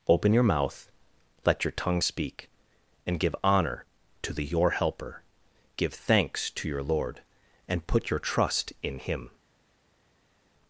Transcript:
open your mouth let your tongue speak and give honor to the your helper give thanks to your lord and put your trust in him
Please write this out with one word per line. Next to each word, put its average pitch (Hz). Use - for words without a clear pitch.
open 87
your 120
mouth 73
let -
your 76
tongue 90
speak -
and 87
give 82
honor 90
to -
the 76
your 82
helper -
give 80
thanks -
to -
your 69
lord 71
and 87
put -
your 76
trust -
in 67
him 67